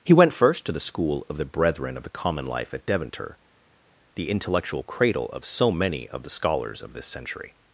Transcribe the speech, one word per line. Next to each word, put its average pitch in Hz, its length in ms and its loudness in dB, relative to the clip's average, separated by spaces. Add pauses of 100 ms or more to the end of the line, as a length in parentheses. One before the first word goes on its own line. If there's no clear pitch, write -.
He 175 100 8
went 165 200 10
first 139 320 4
to - 60 -2
the 76 80 -4
school 76 500 -2
of 73 80 -6
the 76 80 -2
Brethren 69 500 0
of 64 60 -10
the - 80 -12
Common 76 380 -4
Life 60 260 -6
at - 140 -8
Deventer, 71 500 -6 (800)
the 87 160 -4
intellectual 90 500 -2
cradle - 480 0
of - 160 -12
so 120 240 2
many 82 380 -2
of 64 160 -12
the 69 60 -12
scholars 60 520 -2
of 52 120 -16
this 57 120 -10
century. - 480 -10 (200)